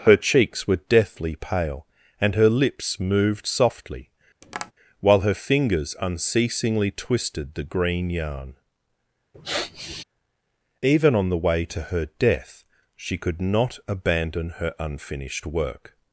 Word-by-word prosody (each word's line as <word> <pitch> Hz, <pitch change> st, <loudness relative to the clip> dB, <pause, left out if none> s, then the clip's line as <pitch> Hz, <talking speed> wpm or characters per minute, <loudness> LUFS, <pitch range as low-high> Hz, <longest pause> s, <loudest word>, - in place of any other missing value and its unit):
Her -, -, +9 dB
cheeks -, -, +3 dB
were -, -, +2 dB
deathly 90 Hz, -8 st, +3 dB
pale, 80 Hz, -3 st, -4 dB, 0.4 s
and 105 Hz, 0 st, +2 dB
her 110 Hz, 0 st, +8 dB
lips 125 Hz, -2 st, 0 dB
moved 100 Hz, +2 st, +1 dB
softly, -, -, 0 dB, 0.9 s
while 100 Hz, 0 st, +6 dB
her 100 Hz, 0 st, +1 dB
fingers 125 Hz, -, 0 dB
unceasingly 110 Hz, +3 st, 0 dB
twisted 80 Hz, -, -4 dB
the 75 Hz, -, -5 dB
green 90 Hz, +3 st, -2 dB
yarn. 70 Hz, -6 st, -6 dB, 2.3 s
Even 150 Hz, 0 st, +5 dB
on 95 Hz, -3 st, +2 dB
the 90 Hz, -, 0 dB
way 85 Hz, -1 st, +1 dB
to 85 Hz, -2 st, -7 dB
her 80 Hz, -1 st, -4 dB
death -, -, 0 dB, 0.3 s
she -, -, -5 dB
could 90 Hz, -1 st, -5 dB
not 110 Hz, +6 st, 0 dB
abandon 85 Hz, -4 st, -2 dB
her 85 Hz, -1 st, -5 dB
unfinished 75 Hz, -3 st, -7 dB
work. -, -, -5 dB
90 Hz, 120 wpm, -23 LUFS, 80-105 Hz, 2.3 s, Her